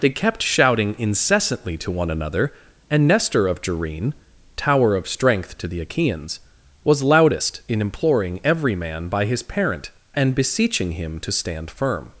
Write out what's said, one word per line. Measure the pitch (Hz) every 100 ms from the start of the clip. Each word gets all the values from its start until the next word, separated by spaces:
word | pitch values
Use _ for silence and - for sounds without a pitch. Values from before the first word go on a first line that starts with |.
They | 143
kept | 135 214 220
shouting | - - 131 113 104 107
incessantly | 110 98 - 202 - 123 92 80
to | -
one | 90 87
another, | 80 78 87 139 - - _ _
and | 151 147
Nestor | 214 - 123 95
of | 85
Gerene, | - 82 82 78 117 - _ _ - -
tower | 151 139 117
of | 98 -
strength | - 127 104 - -
to | 90
the | 85
Achaeans, | 78 - 160 82 76 - - _ _ _
was | - 147
loudest | 135 156 160 - - - -
in | 110
imploring | 104 - 160 127 92 90
every | 139 165 143
man | 92 82 80 87
by | 101
his | 104 120
parent, | - - 180 82 - _ _
and | - 135
beseeching | 131 131 - 226 - 90
him | 82 80 80
to | -
stand | - - 80 80
firm. | - 135 90 60 -